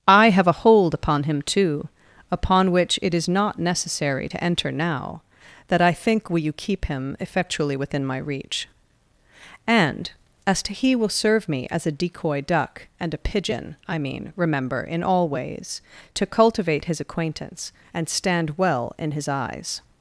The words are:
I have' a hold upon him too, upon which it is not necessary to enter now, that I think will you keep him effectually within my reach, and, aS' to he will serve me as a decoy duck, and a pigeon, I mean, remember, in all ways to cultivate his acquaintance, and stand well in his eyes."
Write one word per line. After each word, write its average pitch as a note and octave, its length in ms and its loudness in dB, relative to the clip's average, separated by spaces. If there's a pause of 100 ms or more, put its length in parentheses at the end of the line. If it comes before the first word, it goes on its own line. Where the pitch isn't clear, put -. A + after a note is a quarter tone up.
I G#3 240 10
have' F#3 160 6
a F3 40 6
hold G3 420 6
upon D3 300 0
him D3 180 -2
too, D#3 480 0 (420)
upon F#3 400 2
which F3 300 2
it F#3 120 0
is E3+ 140 0
not G3 320 0
necessary D#3 680 -2
to - 160 -8
enter E3+ 280 -2
now, D3+ 520 -4 (460)
that F3 140 4
I F3 100 6
think A3 380 0
will E3+ 80 2
you D#3 140 0
keep - 340 -4
him C3+ 340 -4
effectually D#3+ 560 -2
within C#3 280 -2
my C3 140 -4
reach, - 500 -8 (960)
and, G3 440 0 (360)
aS' F#3+ 160 0
to - 100 -10
he C4 240 0
will A3 120 0
serve G#3+ 400 0
me C3 220 -4
as - 160 -4
a D#3+ 60 0
decoy D3+ 480 -4
duck, C#3 460 -2 (140)
and E3 120 -4
a D3+ 60 -6
pigeon, - 580 -4 (100)
I E3+ 120 -4
mean, C3+ 380 -6
remember, C#3 460 0
in E3 200 -4
all F3+ 260 2
ways - 540 -8 (320)
to G3+ 120 0
cultivate G3 600 2
his E3 140 -2
acquaintance, - 720 -8 (200)
and D#3+ 160 -4
stand E3 480 -2
well D#3 400 0
in D#3 140 -4
his D3 160 -6
eyes." C3+ 540 -6 (200)